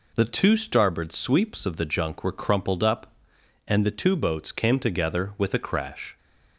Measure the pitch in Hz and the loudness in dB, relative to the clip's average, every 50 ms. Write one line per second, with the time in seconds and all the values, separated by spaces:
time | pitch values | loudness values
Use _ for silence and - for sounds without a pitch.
0 | _ _ _ - 117 117 - - - 202 220 214 - - - 123 104 95 85 85 | _ _ _ 0 0 0 2 4 4 4 4 4 0 0 4 4 4 4 2 -2
1 | 82 80 - - - - 127 170 220 214 - - - 98 80 80 85 76 - 92 | -6 -6 -6 -6 0 2 2 2 2 -2 -6 -6 -6 -6 -2 -2 -4 -2 0 -2
2 | 82 80 76 - - 95 - - - - 104 98 - - 95 87 104 110 117 - | -2 -2 -4 -4 -6 -6 -6 -4 0 0 0 0 2 -2 0 2 2 0 0 -2
3 | - - _ _ _ _ _ _ _ _ _ _ _ - 107 104 101 104 101 - | -6 -20 _ _ _ _ _ _ _ _ _ _ _ 0 2 2 2 2 0 2
4 | - 180 196 160 107 87 80 80 - - - - - 113 127 135 - 117 87 87 | 2 2 2 2 0 0 -2 -2 -6 -10 -6 0 2 2 2 2 0 -2 0 0
5 | 80 80 85 90 95 104 101 - 101 95 - - - - - 73 69 67 - - | -2 0 0 -2 -2 -4 -2 -2 -2 0 0 -4 -4 -4 -4 -4 -4 -6 -12 -14
6 | - - - _ _ _ _ _ _ _ _ | -16 -16 -16 _ _ _ _ _ _ _ _